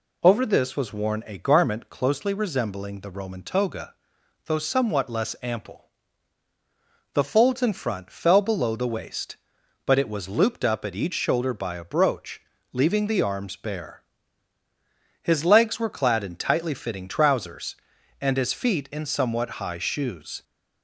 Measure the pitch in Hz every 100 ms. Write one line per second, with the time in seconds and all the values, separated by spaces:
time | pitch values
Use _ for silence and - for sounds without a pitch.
0 | _ _ 175 214 240 180 127 - 120 104
1 | 107 107 110 98 - 156 - 107 - -
2 | 135 143 202 196 202 131 110 98 101 101
3 | 98 92 95 92 87 - 196 90 - _
4 | _ _ _ _ - 156 - 262 233 151
5 | 127 113 110 - 123 117 - - _ _
6 | _ _ _ _ _ _ _ _ _ _
7 | _ 147 139 214 254 247 233 190 123 95
8 | 92 - 165 196 202 208 117 110 123 113
9 | - - - - _ _ _ _ - 131
10 | 123 107 95 107 226 - 117 110 104 90
11 | 165 - - 123 127 110 92 87 85 156
12 | 180 117 - - _ _ _ 123 151 208
13 | 208 214 107 98 98 - 110 95 80 -
14 | _ _ _ _ _ _ _ _ _ _
15 | _ _ - 156 165 214 226 - 226 -
16 | 127 113 98 85 - 160 170 139 - 98
17 | 92 - 151 131 90 67 - - _ _
18 | _ _ 139 135 123 - 254 170 139 151
19 | 156 - 127 117 120 - 95 87 - -
20 | 135 85 - - _ _ _ _